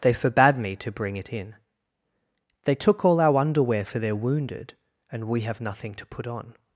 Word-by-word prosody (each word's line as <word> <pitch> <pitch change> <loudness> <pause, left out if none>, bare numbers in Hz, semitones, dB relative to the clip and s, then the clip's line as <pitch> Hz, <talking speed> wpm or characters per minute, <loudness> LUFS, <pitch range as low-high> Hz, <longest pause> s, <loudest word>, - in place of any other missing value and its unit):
They 125 - +4
forbade 130 +3 +5
me 100 -5 -5
to 115 - -8
bring 100 -2 -6
it 95 - -12
in. 110 -1 -9 1.1
They 140 - +2
took 205 +10 +2
all 175 -2 +6
our 155 -4 +5
underwear 135 -7 +1
for 120 - -6
their 110 -2 -2
wounded 130 +4 -4 0.4
and 115 -2 -8
we 115 +1 -1
have 115 0 -7
nothing 105 0 -9
to 110 - -13
put - - -12
on. 120 0 -10
120 Hz, 195 wpm, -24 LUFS, 110-135 Hz, 1.1 s, all